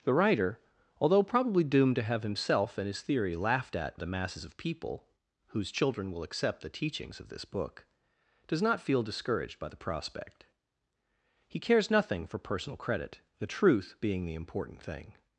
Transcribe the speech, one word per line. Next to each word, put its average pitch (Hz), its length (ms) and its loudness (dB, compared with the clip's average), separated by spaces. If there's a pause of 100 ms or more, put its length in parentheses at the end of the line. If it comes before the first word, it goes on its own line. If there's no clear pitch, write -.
The 127 100 4
writer 147 460 4 (400)
although 190 240 6
probably 214 400 2
doomed 135 320 6
to 120 80 0
have 113 180 0
himself 104 560 0
and 98 80 -4
his 101 160 -6
theory 104 340 0
laughed 110 400 0
at 80 220 -4
the 85 120 -6
masses 92 360 -4
of - 140 -16
people - 500 -8 (400)
(whose 104 240 -4
children 107 400 0
will 85 100 -6
accept - 400 -4
the - 80 -10
teachings - 500 -8
of - 100 -16
this - 140 -12
book) - 440 -8 (580)
does 165 160 -2
not 220 200 2
feel 127 200 2
discouraged 104 560 -4
by 76 100 -8
the - 140 -14
prospect. - 640 -8 (1040)
He 165 120 -8
cares 233 300 2
nothing 101 380 2
for 107 100 -6
personal 90 400 -4
credit, 92 420 -4 (200)
the 110 80 -4
truth 131 520 4
being 92 260 -2
the 80 100 -4
important - 480 -8
thing. - 320 -12 (220)